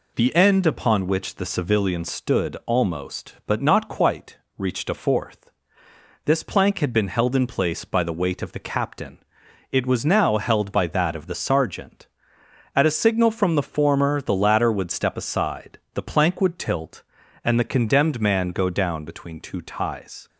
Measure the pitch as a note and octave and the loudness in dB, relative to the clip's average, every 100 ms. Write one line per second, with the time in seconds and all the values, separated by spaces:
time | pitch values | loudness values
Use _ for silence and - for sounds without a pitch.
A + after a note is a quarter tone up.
0 | _ - A#2+ D#3+ G3 F#3+ E3+ - A#2+ G#2 | _ 0 2 4 4 4 2 0 0 2
1 | F#2 F#2+ - - F2+ - F2 G#2 G2 F2 | 2 -2 -2 -8 -6 -4 0 2 2 -2
2 | E2+ - - B2+ D#2+ D2+ - A#2+ G#2 D#2 | -4 -8 0 0 0 -6 -2 0 0 -2
3 | C#2 - - - - A2 C#3 G3+ G#3+ - | -8 -14 -16 -18 -4 0 2 2 0 0
4 | D#3 E2 - - _ - F#2+ - - F2 | 0 0 -12 -20 _ -4 -4 -4 -6 -4
5 | - B2+ - - _ _ _ _ - - | 0 0 -2 -18 _ _ _ _ -20 -20
6 | _ _ - D#3+ - G3+ G3 G3 C#3 A2+ | _ _ -2 -2 0 2 2 2 0 0
7 | G2 - B2 C3 B2 - F2 E2+ - F#2 | 0 0 0 0 0 0 -2 -2 -2 -2
8 | E2+ E2 F2+ F#2 G2 G2 - B2 A#2 - | 0 0 -2 -2 -6 -10 -4 -4 -4 -8
9 | C2+ - _ _ - - _ C3 B2+ B2+ | -14 -14 _ _ -20 -20 _ -2 0 0
10 | C#3 G#3 C3 G#2+ G#2+ A2 G2+ G2+ F2 F#2 | 2 2 2 0 0 0 0 0 0 0
11 | E2+ D#2+ D#2 - - C#3 A#2+ - C#2 _ | -2 -4 -8 -8 0 0 0 -6 -14 _
12 | - _ _ _ _ - _ - D3+ - | -20 _ _ _ _ -20 _ 2 2 2
13 | A3+ A3+ A#3 A3 F#3 D#3 - - D3 C#3 | 0 4 2 2 2 2 0 0 2 4
14 | C#3 D3 C3+ F#2+ G#2 A2 A#2 G#2 F2+ - | 2 0 -2 2 4 4 4 0 -2 -2
15 | F#2+ - - G2+ D#2 C#2 - - _ - | -2 -4 -4 -2 -2 -4 -14 -20 _ -8
16 | - D3+ D#3+ - F#3+ F3 - E2+ D#2+ - | -2 2 2 2 -2 -2 -4 -4 -4 -16
17 | _ _ _ - A#2+ A#2 A#2 B2+ A2+ C#3 | _ _ _ -6 0 0 0 0 2 2
18 | D#3 B2+ G#2+ F#2+ F2+ F2 F#2 F2+ F2+ D#2+ | 2 0 0 2 0 0 0 0 -2 -2
19 | D2+ - E2+ E2 - F2+ - - F2 C#2 | -8 -12 -12 -12 -10 -10 -10 -6 -6 -6
20 | - - - | -14 -20 -20